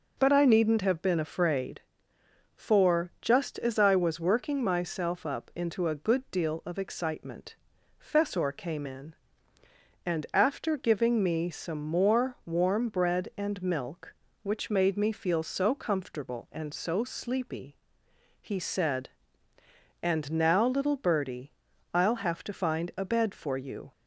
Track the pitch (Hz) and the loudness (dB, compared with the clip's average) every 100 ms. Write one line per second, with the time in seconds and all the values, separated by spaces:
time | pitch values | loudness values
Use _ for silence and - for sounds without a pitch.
0 | _ _ 269 285 285 220 220 220 190 165 | _ _ 4 6 6 6 4 2 2 0
1 | 190 170 156 - 170 139 131 143 _ _ | 0 0 -2 0 0 0 -2 -10 _ _
2 | _ _ _ _ _ _ - 208 185 170 | _ _ _ _ _ _ 2 4 6 2
3 | 175 _ - 254 269 - 240 220 202 190 | -2 _ 2 2 2 -4 -2 4 4 4
4 | 175 160 165 233 - 285 220 175 175 - | 2 0 0 0 0 -2 0 0 -2 -4
5 | 175 175 151 127 - - 175 190 170 151 | -4 -4 -4 -6 -8 -6 -4 -2 -2 -2
6 | - 262 - 185 160 160 - 175 190 - | 0 0 0 -2 -2 -4 -6 -6 -8 -4
7 | 165 156 135 120 - - _ _ _ _ | -4 -4 -10 -12 -14 -20 _ _ _ _
8 | - 302 320 185 143 - 170 156 139 131 | 0 2 2 0 -2 -4 -6 -6 -6 -10
9 | 147 - _ _ _ _ _ _ _ _ | -14 -18 _ _ _ _ _ _ _ _
10 | - 165 - 190 247 - - 311 233 208 | -2 -2 0 2 2 2 -4 -2 0 2
11 | 233 233 185 165 170 - - 151 151 170 | 2 2 2 2 -2 -6 -8 -6 -2 2
12 | 196 233 254 - - 165 185 208 240 185 | 4 4 0 -6 -4 0 2 0 -2 0
13 | 175 180 180 - 202 190 180 160 127 170 | 0 0 -4 -6 -4 -2 -2 -2 -4 -10
14 | - _ _ _ 190 214 - 202 190 190 | -18 _ _ _ -6 -4 0 2 2 2
15 | 214 214 185 165 160 - 190 285 - 190 | -2 -2 -2 -2 -2 0 0 0 -2 -2
16 | - 160 127 123 - 156 151 - - 175 | -2 -10 -8 -8 -8 -8 -8 -6 -4 -2
17 | 240 - - 262 247 117 131 _ _ _ | -4 -8 -6 -6 -4 -10 -12 _ _ _
18 | _ _ _ _ - 196 - - 160 131 | _ _ _ _ -6 -6 -4 -2 0 -2
19 | 131 _ _ _ _ _ _ _ _ _ | -6 _ _ _ _ _ _ _ _ _
20 | 175 160 143 160 160 180 240 262 294 294 | -2 -2 -2 2 4 4 2 2 0 0
21 | 180 156 139 123 139 _ _ _ _ 175 | 2 0 -2 -8 -12 _ _ _ _ 0
22 | 185 233 196 165 - - 170 160 175 - | 2 0 -4 -4 -8 -2 -2 0 -4 -6
23 | 190 233 220 - 151 135 135 110 - _ | -2 0 0 -4 -4 -4 -6 -10 -10 _